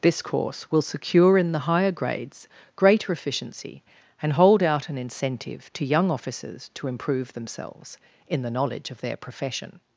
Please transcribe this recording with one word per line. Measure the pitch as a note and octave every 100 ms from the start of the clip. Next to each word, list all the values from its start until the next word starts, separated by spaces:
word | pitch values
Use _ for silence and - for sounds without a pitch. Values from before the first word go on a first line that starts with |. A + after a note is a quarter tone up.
This | E3+ -
course | - C3+ B2+ - -
will | D#3
secure | - - - F3 F3+ F#3+
in | E3+
the | D#3+
higher | C#3 E3+ G3
grades | E3+ B2 A#2 A#2+ - - - - -
greater | G3 G#3+ -
efficiency | E3+ D3 - B2 - - C3 _ _ _ _
and | D#3
hold | C#3+ F#3 G#3
out | E3+ D3 -
an | C3+
incentive | B2 - C3+ B2+ - B2 -
to | - C#3
young | D3+ F#3
officers | C#3 - - - - -
to | - C#3
improve | B2 - C3 B2+
themselves | A#2+ A#2 - - - - - _ _ _
in | C#3+
the | B2
knowledge | A#2+ C3+ A#2 -
of | B2
their | B2 A#2
profession. | - - C#3 - - - _